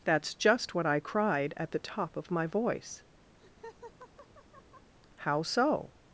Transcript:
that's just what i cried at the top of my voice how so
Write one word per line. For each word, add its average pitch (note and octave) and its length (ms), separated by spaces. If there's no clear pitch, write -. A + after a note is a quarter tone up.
that's D#3+ 300
just - 400
what E3+ 140
i D3 120
cried D3+ 600
at D#3+ 140
the - 60
top - 380
of - 140
my E3 160
voice - 580
how D3+ 300
so - 480